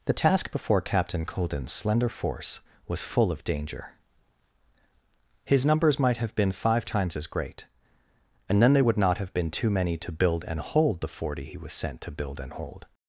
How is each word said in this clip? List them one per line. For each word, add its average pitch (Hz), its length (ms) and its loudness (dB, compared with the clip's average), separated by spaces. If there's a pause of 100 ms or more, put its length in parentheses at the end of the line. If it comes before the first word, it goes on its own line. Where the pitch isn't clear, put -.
The 127 80 0
task - 380 2
before - 300 2
Captain 87 440 0
Colden's 82 460 -4
slender 117 380 2
force - 520 -6 (260)
was 85 160 -2
full 107 280 2
of 76 120 -6
danger. 73 500 -6 (1500)
His 135 200 4
numbers 156 340 4
might 127 180 2
have 113 180 -4
been 98 160 4
five 113 340 0
times 95 300 0
as 76 120 -4
great - 380 -6 (840)
and 101 100 6
then 127 120 8
they 139 80 6
would 117 180 4
not 92 220 2
have 95 120 -6
been 82 200 0
too - 180 0
many 90 260 0
to - 160 -8
build 82 360 2
and 78 120 -4
hold 139 420 0
the 78 60 -2
forty 73 360 -6
he 78 120 -12
was 80 160 -8
sent - 300 -2
to - 80 -8
build 69 300 -6
and 65 140 -10
hold. - 340 -10 (200)